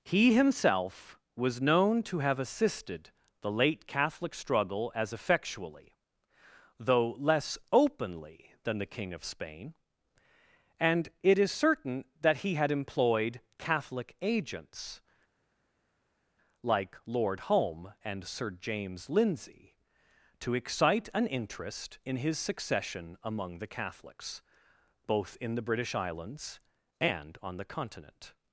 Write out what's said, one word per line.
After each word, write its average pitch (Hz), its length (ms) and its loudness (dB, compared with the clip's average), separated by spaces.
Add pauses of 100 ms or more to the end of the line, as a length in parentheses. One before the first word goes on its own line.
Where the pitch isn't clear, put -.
He 220 300 6
himself 143 840 2 (160)
was 123 260 0
known 190 420 4
to 185 160 -4
have 139 200 0
assisted 110 720 -4 (300)
the 104 100 -2
late 131 360 2
Catholic 156 460 -2
struggle 107 640 0
as 110 180 -2
effectually, 90 800 -4 (840)
though 120 340 4
less 143 460 2 (140)
openly 90 800 2 (100)
than 110 140 -2
the 101 80 -2
King 95 280 -8
of 85 100 -12
Spain, 87 500 -10 (1040)
and 165 300 2 (120)
it 190 160 6
is 196 140 2
certain 135 540 0 (140)
that 156 180 4
he 185 180 -2
had 147 160 2
employed 123 680 2 (200)
Catholic 135 640 -4
agents, 175 800 -6 (1600)
like 104 420 0
Lord 110 360 0
Home 98 520 0 (100)
and 98 220 -6
Sir - 240 -6
James 95 600 -6
Lindsay, 190 680 -2 (640)
to 123 160 -2
excite 165 580 2
an 226 140 0
interest - 760 -8
in 131 140 -4
his 151 220 -2
succession 95 840 -4
among 95 380 -6
the 104 80 -8
Catholics, - 720 -10 (640)
both 104 340 -2
in 117 140 -4
the 120 80 -2
British 117 320 -2
Islands 92 680 -6 (400)
and 82 420 -4
on 90 160 -8
the 98 80 -8
Continent. - 680 -12 (180)